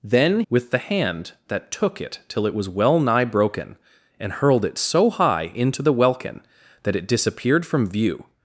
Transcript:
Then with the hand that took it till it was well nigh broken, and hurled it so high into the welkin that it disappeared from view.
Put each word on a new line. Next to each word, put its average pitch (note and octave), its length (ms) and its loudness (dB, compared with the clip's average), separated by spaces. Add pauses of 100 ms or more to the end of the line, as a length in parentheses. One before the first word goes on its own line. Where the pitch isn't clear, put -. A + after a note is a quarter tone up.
Then C#3 460 2
with A#2+ 220 0
the B2+ 60 0
hand G#2 560 -4 (160)
that - 240 -8
took - 280 -4
it - 280 -10
till G#2+ 180 -4
it G#2+ 80 0
was G2+ 160 -4
well A#2 300 2
nigh B2 240 2
broken, G#2 540 -2 (420)
and G2+ 120 -8
hurled C3 320 4
it - 140 -4
so G3+ 320 2
high F#2 440 0
into B2+ 280 -2
the C#3+ 100 2
welkin B2+ 500 0 (420)
that G2 120 0
it F#2 120 -4
disappeared B2+ 580 0
from C3 200 0
view. G2 400 -2 (180)